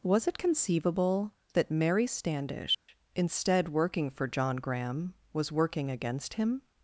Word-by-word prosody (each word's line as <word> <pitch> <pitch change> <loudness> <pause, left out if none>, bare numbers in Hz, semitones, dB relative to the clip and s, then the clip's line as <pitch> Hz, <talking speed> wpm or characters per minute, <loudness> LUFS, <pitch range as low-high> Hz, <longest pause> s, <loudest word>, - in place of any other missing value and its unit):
Was 200 - +3
it 355 +2 0
conceivable 190 - +2 0.2
that 170 -3 +3
Mary 170 +9 +3
Standish, 140 - -1 0.2
instead 180 0 +2
working 160 -1 0
for 135 0 -3
John 130 +1 0
Graham, 130 +7 -4 0.2
was 155 0 -1
working 160 -3 +1
against 130 - -4
him? 230 +4 0
165 Hz, 130 wpm, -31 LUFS, 140-185 Hz, 0.2 s, Was